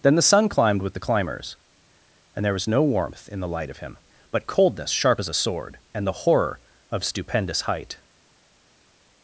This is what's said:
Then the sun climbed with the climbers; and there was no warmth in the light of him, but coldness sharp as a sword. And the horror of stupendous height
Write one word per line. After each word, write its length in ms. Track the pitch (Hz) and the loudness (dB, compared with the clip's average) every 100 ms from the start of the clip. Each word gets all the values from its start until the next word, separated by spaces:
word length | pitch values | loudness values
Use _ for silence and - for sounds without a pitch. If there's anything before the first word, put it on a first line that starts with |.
Then 140 | 139 | 6
the 80 | 160 | 4
sun 260 | - 202 220 | 6 4 4
climbed 320 | - 113 101 | 2 2 2
with 120 | 95 | -2
the 60 | 92 | -4
climbers; 580 | - 110 87 55 - - _ _ _ _ _ _ _ | -2 0 0 -6 -10 -16 _ _ _ _ _ _ _
and 80 | - | -4
there 140 | 104 98 | -2 0
was 100 | 110 | 0
no 140 | 117 | 2
warmth 480 | 151 104 78 - - | 2 0 -2 -8 -12
in 100 | 98 | -8
the 80 | 87 | -6
light 220 | 82 73 | -6 -6
of 80 | - | -10
him, 220 | 67 - _ _ _ | -12 -14 _ _ _
but 160 | 107 - | -6 0
coldness 420 | - 190 92 73 | 4 4 2 -4
sharp 320 | - 131 117 | 0 2 2
as 80 | 87 | -2
a 60 | |
sword. 460 | 78 113 87 52 - _ | -2 -2 -4 -8 -16 _
And 140 | 107 98 | -4 -4
the 160 | - | 0
horror 380 | - 147 78 - _ _ _ | 2 4 2 -4 _ _ _
of 140 | 101 | -6
stupendous 600 | - 101 87 117 92 82 | -4 -6 -2 -2 -2 -4
height 360 | - 87 - - _ _ _ _ _ _ _ _ _ _ _ _ | -4 -4 -6 -18 _ _ _ _ _ _ _ _ _ _ _ _